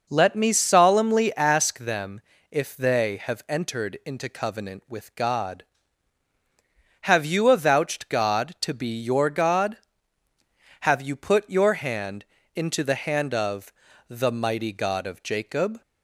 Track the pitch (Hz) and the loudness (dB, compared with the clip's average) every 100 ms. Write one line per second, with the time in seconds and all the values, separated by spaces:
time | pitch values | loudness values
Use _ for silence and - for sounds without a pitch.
0 | _ 143 190 214 220 208 - 185 180 208 | _ 2 4 4 0 0 4 8 8 6
1 | 220 220 226 - 151 151 - - 117 107 | 2 2 0 0 2 2 0 -4 -6 -6
2 | 98 101 _ _ _ 151 135 - 127 123 | -8 -12 _ _ _ -6 -6 -2 2 2
3 | 110 98 - 113 - 151 175 127 104 92 | 0 -4 -6 -8 -4 -4 -4 -6 -6 -8
4 | - 131 127 - 113 107 98 95 _ 110 | -12 -10 -12 -6 -6 -6 -10 -14 _ -14
5 | - - 120 123 95 90 _ _ _ _ | -14 -4 -2 -2 -4 -10 _ _ _ _
6 | _ _ _ _ _ _ _ _ _ _ | _ _ _ _ _ _ _ _ _ _
7 | - 175 147 185 226 247 151 143 165 - | 4 4 4 2 4 4 4 4 2 -8
8 | - 127 107 107 139 - - 127 120 113 | -4 0 2 0 -2 -6 -8 -6 -6 -6
9 | 117 131 147 147 165 180 202 220 _ _ | 0 0 0 0 0 2 -2 -6 _ _
10 | _ _ _ _ _ _ _ _ - 135 | _ _ _ _ _ _ _ _ 0 0
11 | 139 139 - 208 - 185 208 190 139 110 | -2 -8 2 0 2 2 2 0 -4 -6
12 | 101 101 - _ _ - 165 - 139 131 | -6 -10 -16 _ _ -6 -4 -2 -2 -2
13 | - 147 143 120 104 101 - _ _ - | -2 -4 -2 -2 -4 -6 -12 _ _ -20
14 | _ 120 127 117 113 113 110 101 101 95 | _ -2 -2 0 -2 -2 -4 -4 -2 -2
15 | 95 90 - 107 110 139 196 226 _ _ | -6 -12 -6 -6 -4 -4 -4 -6 _ _